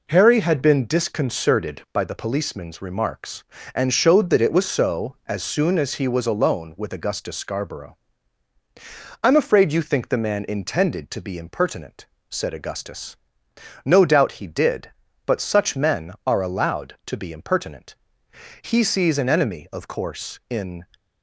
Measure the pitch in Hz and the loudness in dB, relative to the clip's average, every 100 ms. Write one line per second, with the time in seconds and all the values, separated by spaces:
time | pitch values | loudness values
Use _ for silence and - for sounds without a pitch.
0 | _ 170 214 240 165 147 151 143 117 165 | _ 6 6 6 2 4 4 4 2 -2
1 | - - 131 - - 120 80 73 - 104 | -2 -4 -4 0 2 2 0 -10 -6 -4
2 | 92 92 117 139 151 104 85 82 95 95 | -4 -4 -4 -4 -4 -8 -12 -10 -8 -2
3 | 104 - - - _ - - - 131 - | -4 -4 -14 -16 _ -20 -8 -2 0 2
4 | 165 190 180 135 113 175 - - 107 85 | 6 6 6 2 4 2 0 0 0 0
5 | 117 - - 104 - - 156 185 139 - | -6 -10 -8 -6 -4 -2 0 0 -2 -2
6 | 135 123 113 104 147 104 82 87 104 90 | 0 0 0 2 2 0 -6 -10 -8 -4
7 | 104 101 - - - 98 92 78 69 - | -6 -6 -10 -12 -6 -6 -6 -8 -14 -20
8 | _ _ _ _ _ _ _ - - - | _ _ _ _ _ _ _ -20 -20 -18
9 | - - 240 285 - 208 180 160 147 135 | -20 0 4 4 6 4 4 2 0 -2
10 | - 120 110 104 101 104 92 165 190 90 | 0 -2 0 -2 -4 -6 -4 0 0 -2
11 | 73 - 95 85 85 - 180 - 71 - | -8 -12 -8 -8 -10 -2 -2 -2 -14 -20
12 | - _ _ - 95 80 82 73 - 73 | -20 _ _ -6 -6 -4 -8 -10 -12 -14
13 | - - _ _ _ - - - 127 185 | -16 -18 _ _ _ -20 -20 -10 4 6
14 | 160 147 135 - 92 98 151 67 - _ | 8 6 4 -2 -8 0 0 0 -10 _
15 | _ _ - 123 - 202 202 135 151 104 | _ _ -2 0 2 2 2 -2 0 -2
16 | 80 98 - 110 92 92 156 90 69 - | -6 -6 -2 0 0 -2 -2 -2 -8 -18
17 | - 113 92 80 - - - 69 - _ | -10 -8 -8 -12 -2 -2 -2 -14 -20 _
18 | _ _ _ - - - - 233 214 190 | _ _ _ -20 -20 -20 -2 0 2 2
19 | 175 143 123 165 127 82 80 95 - - | 2 2 2 2 0 -4 -10 -12 -8 -6
20 | 90 - - - _ 117 92 87 87 _ | -6 -8 -14 -14 _ -6 -6 -10 -14 _
21 | _ _ | _ _